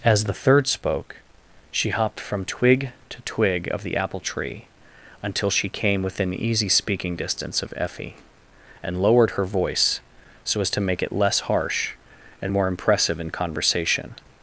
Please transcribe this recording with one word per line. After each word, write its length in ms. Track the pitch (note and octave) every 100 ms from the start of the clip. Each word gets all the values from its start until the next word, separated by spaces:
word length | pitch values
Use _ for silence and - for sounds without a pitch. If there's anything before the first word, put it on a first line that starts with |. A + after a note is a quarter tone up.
As 200 | A#2+ G#2+
the 100 | G#2
third 320 | F#2 - C#3+
spoke, 480 | C3+ - D#2+ D2 - - - - _ - -
she 200 | - A2
hopped 300 | G2 A2 -
from 240 | - G2
twig 460 | F#2+ - B2 C3 C3+ - -
to 60 | -
twig 460 | - - G#2 F2+ F2
of 120 | -
the 120 | G2+
apple 240 | E2+ F#2+ F#2
tree, 440 | - - C#2 - - _ - - - -
until 300 | G#2 - G2+
she 180 | - -
came 320 | - G#2 G2
within 320 | F#2+ - F#2
easy 360 | F2+ A#2 A2 G2+
speaking 460 | - - G2 F2+
distance 460 | E2+ E2+ - - -
of 100 | - -
Effie, 360 | F2+ - - - - - - - - -
and 140 | F2+ F2+
lowered 340 | G2 A#2+ A2+
her 140 | -
voice 540 | F#2+ G2 E2 C#2 - - - - - -
so 160 | - G#2+
as 120 | G2
to 100 | -
make 220 | F#2+ F2+
it 100 | -
less 280 | G2 G2+ -
harsh, 480 | - F2 E2 - - - - - - -
and 100 | G2
more 200 | G2 F#2+
impressive 500 | F#2 - G2+ - E2
in 120 | E2
conversation. 840 | - F2 D#2 - F2 E2+ - - A#2 - -